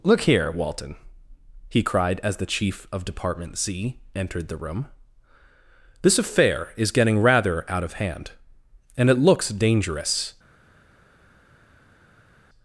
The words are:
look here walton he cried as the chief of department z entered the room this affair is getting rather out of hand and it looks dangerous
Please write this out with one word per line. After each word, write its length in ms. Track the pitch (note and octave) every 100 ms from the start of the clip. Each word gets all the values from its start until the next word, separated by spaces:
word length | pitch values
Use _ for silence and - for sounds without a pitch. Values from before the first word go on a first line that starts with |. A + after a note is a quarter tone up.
look 180 | F3 A#3
here 280 | - A2 D2+
walton 460 | E2 D2+ - C#2 D2 - - - - - - -
he 140 | A#2+
cried 360 | - G2 F2 F#2+
as 140 | G#2 F#2+
the 100 | F#2
chief 400 | - G2+ - -
of 140 | F#2+
department 540 | F2+ - F#2 E2 E2 -
z 400 | - F#2 A2+ C3 -
entered 320 | G2 F#2+ F2 D#2+
the 100 | D#2+
room 300 | D#2+ F2+ C#3+ - - _ _ _ - _ _ _ - _
this 160 | F#3 A#3
affair 560 | - - B2+ D2+ E2+
is 140 | - A2
getting 300 | B2 A2+ G#2
rather 500 | A#2 B2+ G2 E2 -
out 140 | F#2
of 100 | F2
hand 380 | - G2+ - - - - - _ - _ -
and 140 | B2+
it 80 | B2+
looks 300 | D#3+ D#3 -
dangerous 840 | G2+ A2+ A2+ F#2 D2+ - - - - _ _ _ _ _ _ _ _ _ _ _ _ _ _ _ _ _ _ _ _ _ _